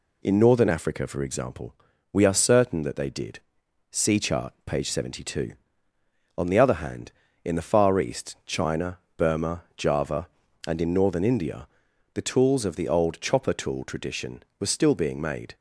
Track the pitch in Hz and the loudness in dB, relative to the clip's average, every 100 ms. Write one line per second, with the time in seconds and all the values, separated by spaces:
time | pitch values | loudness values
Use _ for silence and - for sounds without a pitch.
0 | _ _ 107 101 117 123 98 82 - - | _ _ 0 6 6 6 4 2 -4 -6
1 | 65 69 69 - 64 - 57 _ _ _ | -6 -4 -6 -6 -8 -10 -14 _ _ _
2 | _ 98 98 95 - 123 123 82 71 65 | _ 4 4 4 4 4 4 -2 -4 -4
3 | 69 - 55 - _ _ _ _ _ - | -6 -6 -10 -12 _ _ _ _ _ -4
4 | - 104 - 69 64 _ - 69 71 - | 2 2 2 -2 -4 _ -6 -4 -2 -4
5 | 62 - 69 76 60 50 _ _ _ _ | -6 -10 -8 -6 -6 -10 _ _ _ _
6 | _ _ _ - 87 98 131 90 76 62 | _ _ _ -4 2 4 4 2 -4 -10
7 | - _ _ _ - 82 - 107 98 95 | -14 _ _ _ -4 -4 2 4 6 4
8 | 60 - - - - - 80 80 90 90 | 0 -6 -14 -18 -8 -2 -2 -2 -4 -8
9 | _ - 82 80 82 85 _ - 82 71 | _ 0 0 2 -2 -6 _ -4 0 0
10 | 71 76 80 _ _ _ - 82 85 90 | -2 -4 -6 _ _ _ -6 -2 0 2
11 | 98 85 104 123 73 55 65 _ _ _ | 2 2 0 0 -4 -8 -16 _ _ _
12 | _ - - 131 131 135 101 82 67 85 | _ -10 -2 2 2 2 -2 -4 0 2
13 | 85 - - 135 - 85 - 65 65 64 | 0 -2 -2 0 0 -4 -4 -6 -8 -8
14 | 69 - 62 62 _ _ 101 - 156 101 | -8 -8 -10 -12 _ _ -6 0 2 2
15 | 76 67 80 65 57 - | -2 -2 -6 -8 -12 -18